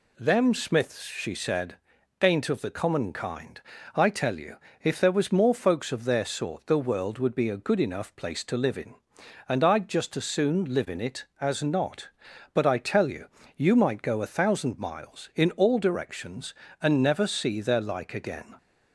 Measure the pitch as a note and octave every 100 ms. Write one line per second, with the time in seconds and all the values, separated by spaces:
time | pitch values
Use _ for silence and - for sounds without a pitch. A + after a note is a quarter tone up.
0 | _ _ A#2+ G#3+ B3+ A3 - D#3+ - -
1 | - - - F#2 - F2+ F2+ - _ _
2 | _ _ F#3+ E3 C3 C3+ A2 - E3+ D#3
3 | G#2 - G2 D#2 - - - - - -
4 | G3 - B2+ E2+ D2 - - _ D#3 D#3+
5 | F#3 F#3+ F#3 F#3 A3+ A#3 G3 E3 - A#2
6 | A#2+ A#2+ G2 - F#2+ D2+ - D#3 B2 G2+
7 | F#2+ A2 B2+ A#2+ A2+ G2+ - G#3+ A#2 F#2
8 | G#2 - F2 E2+ - B2 C3 F#2 D#2+ -
9 | _ - - - - C3 D#3+ G#3+ F3+ E3+
10 | - C#3+ - - D3 F3 E3 C3 G2 F2
11 | A#2+ - - _ C#3 C3 D3 F3+ D3 -
12 | - _ - - - - C#3+ B2 - G#3
13 | D#3 F#2 - _ - - D3+ A#3+ F3+ G#2
14 | - A2 G2+ - G3 G3 C3+ G2+ F#2+ D#2+
15 | - - - - E3 - G3+ B3 F#3 F3
16 | D#2 - F2 F#2 - - - - D#3 C#3+
17 | C3+ D3 G#3 - C3 G#2 G#2+ A#2+ G#2 F#2
18 | - G#2 - D#2 - - _ _ _